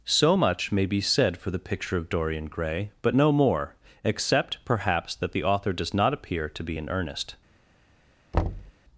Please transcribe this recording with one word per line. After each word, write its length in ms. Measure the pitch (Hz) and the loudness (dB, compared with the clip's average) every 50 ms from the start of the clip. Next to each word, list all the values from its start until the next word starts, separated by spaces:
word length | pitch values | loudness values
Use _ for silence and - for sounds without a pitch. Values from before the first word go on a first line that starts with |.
| _ | _
So 300 | - - - 151 156 185 | -2 2 4 4 4 4
much 380 | 196 143 95 90 - - - | 4 4 2 2 0 -2 -2
may 140 | 104 98 98 | 0 0 2
be 160 | 90 101 101 | 2 0 -2
said 360 | 95 - - - 127 95 82 | 0 0 2 2 2 2 0
for 140 | - - 98 | -2 -6 -6
the' 80 | 87 90 | -6 -6
Picture 380 | - - 98 - - - 98 | -4 -6 -6 -6 -4 -4 -4
of 120 | 90 82 - | -4 -2 -2
Dorian 360 | - 85 80 80 80 78 78 | -2 -2 0 0 -2 -4 -6
Gray,' 460 | 78 - - 82 78 80 87 104 104 _ _ | -6 -6 -4 -4 -2 -2 -4 -6 -8 _ _
but 140 | - 117 120 | 0 2 4
no 180 | 131 147 156 | 4 4 4
more, 440 | 143 143 143 120 90 73 71 - - _ _ - - _ - | 4 4 4 4 2 0 -2 -6 -12 _ _ -20 -20 _ -2
except, 600 | 107 104 - - - 131 139 160 - - - _ | -2 -2 -2 0 2 2 2 2 -2 -10 -12 _
perhaps, 520 | - 123 104 - 101 87 82 - - - | -2 0 0 2 0 0 0 -2 -6 -6
that 160 | - 90 87 | -6 -6 -4
the 120 | - 98 71 | -2 -2 0
author 300 | 92 101 98 - 104 90 | 0 0 0 0 -4 -4
does 200 | 85 87 - - | -4 -4 -2 0
not 200 | 98 104 127 143 | 2 2 2 0
appear 360 | - - - 92 82 78 73 | -4 -6 -6 -4 -4 -4 -6
to 140 | - - 85 | -8 -8 -8
be 160 | 82 80 | -6 -6
in 120 | 80 76 69 | -6 -6 -4
earnest. 460 | 85 95 87 76 67 - - - - _ _ _ _ _ _ _ _ _ _ _ _ _ _ _ _ _ _ _ - - - - - - - - _ _ _ _ _ | -4 -4 -4 -4 -6 -8 -10 -10 -12 _ _ _ _ _ _ _ _ _ _ _ _ _ _ _ _ _ _ _ 0 0 0 0 -6 -8 -14 -18 _ _ _ _ _